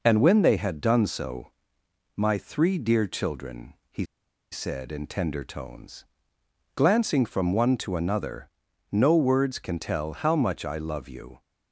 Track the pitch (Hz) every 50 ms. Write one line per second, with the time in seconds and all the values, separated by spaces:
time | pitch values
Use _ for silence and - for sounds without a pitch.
0 | _ 120 110 107 120 160 208 220 185 139 110 87 90 98 82 73 69 113 120 120
1 | 107 87 - - 69 65 64 64 58 - _ _ _ _ _ _ _ _ _ _
2 | _ _ _ - 104 107 107 98 - - - - 156 190 196 170 117 110 117 113
3 | 107 92 - - 101 85 73 69 71 64 62 60 58 - - _ _ _ _ -
4 | 92 - _ _ _ _ _ _ _ _ - - - 90 73 65 64 64 78 73
5 | 73 - - 101 90 80 71 73 67 - - - 65 60 60 57 52 50 - -
6 | - _ _ _ _ _ _ _ _ _ _ _ _ _ _ - 135 175 208 240
7 | 220 - - 139 120 - - 104 90 90 92 107 120 123 131 113 - 107 92 82
8 | 85 90 104 104 78 65 57 62 69 _ _ _ _ _ _ _ _ _ - 104
9 | 120 147 170 165 139 127 131 135 139 135 127 - - - 87 82 - - 95 78
10 | 76 78 76 - - 151 165 160 123 98 82 - - 76 76 78 78 80 78 73
11 | 69 67 64 62 55 62 64 - _ _ _ _ _ _